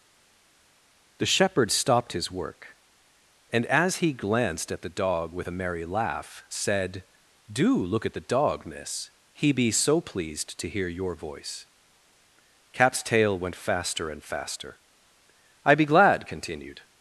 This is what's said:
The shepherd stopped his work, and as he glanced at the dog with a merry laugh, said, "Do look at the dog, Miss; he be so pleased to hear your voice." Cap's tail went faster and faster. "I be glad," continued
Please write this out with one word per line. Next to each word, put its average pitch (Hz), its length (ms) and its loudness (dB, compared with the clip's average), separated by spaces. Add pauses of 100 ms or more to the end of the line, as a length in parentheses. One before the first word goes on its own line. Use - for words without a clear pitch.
(1160)
The 123 80 0
shepherd 151 440 4
stopped - 420 2
his 85 180 -4
work, - 460 -10 (760)
and 117 140 0
as 170 300 2
he 165 160 0
glanced 107 600 0
at 90 100 -8
the 95 60 -8
dog 82 440 -2
with 87 160 -6
a 90 120 -6
merry 90 260 -4
laugh, 85 640 -4
said, 95 560 -2 (480)
"Do 160 320 2
look 101 220 0
at 92 80 -4
the 82 140 -10
dog, 120 360 0
Miss; - 460 -10 (240)
he 147 180 2
be 123 200 2
so 147 280 2
pleased 78 580 -8
to 87 120 -6
hear 92 180 -4
your 87 260 -4
voice." 76 520 -12 (1040)
Cap's - 300 2
tail 107 360 2
went 87 180 -4
faster 90 520 -4
and 76 160 -10
faster. - 560 -10 (840)
"I 143 100 8
be 156 100 4
glad," 151 420 6
continued 73 540 -10 (220)